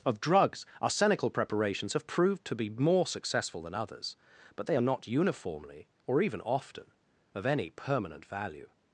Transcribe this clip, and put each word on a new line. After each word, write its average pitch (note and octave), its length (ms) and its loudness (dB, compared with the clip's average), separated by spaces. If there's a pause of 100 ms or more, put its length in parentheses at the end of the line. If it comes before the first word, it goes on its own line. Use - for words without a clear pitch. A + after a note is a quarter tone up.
Of A2 160 0
drugs, E3+ 460 4 (160)
arsenical F3 480 2
preparations G#2 640 0
have - 140 -2
proved F#3 380 2
to C3 100 -4
be A2 160 -2
more D#3+ 340 4
successful - 560 -4
than E2 140 -8
others, - 400 -8 (400)
but - 100 -6
they E3+ 100 2
are B2 80 4
not B2+ 260 0
uniformly, F2 800 -2 (180)
or C#3 160 2
even B2+ 200 -2
often, - 440 -4 (480)
of G2+ 120 -4
any B2+ 240 0
permanent F2+ 540 -4
value. F2+ 460 -10 (240)